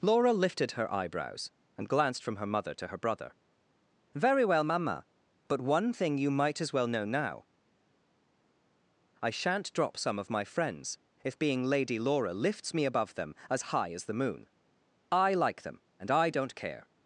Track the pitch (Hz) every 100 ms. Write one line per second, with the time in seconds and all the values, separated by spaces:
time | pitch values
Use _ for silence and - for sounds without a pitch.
0 | 185 233 247 220 180 - 131 - 110 98
1 | 90 85 65 50 - _ _ - 101 135
2 | 143 120 - 101 101 104 85 73 87 92
3 | 113 107 60 - _ _ _ _ _ _
4 | _ 143 233 269 220 165 151 170 156 80
5 | - _ _ _ _ 135 123 156 233 233
6 | 175 139 143 139 147 147 156 135 120 117
7 | 104 135 127 60 _ _ _ _ _ _
8 | _ _ _ _ _ _ _ _ _ _
9 | _ _ 117 - 180 196 - - 147 -
10 | 131 101 98 107 101 - 156 78 67 -
11 | _ _ 135 - 151 127 127 139 131 113
12 | 123 143 101 92 165 214 - 165 139 120
13 | 107 - 78 - - 131 - 143 92 85
14 | - 110 131 67 53 _ _ _ _ _
15 | _ 180 190 190 135 - - 62 _ _
16 | 110 147 170 147 131 - 87 64 - _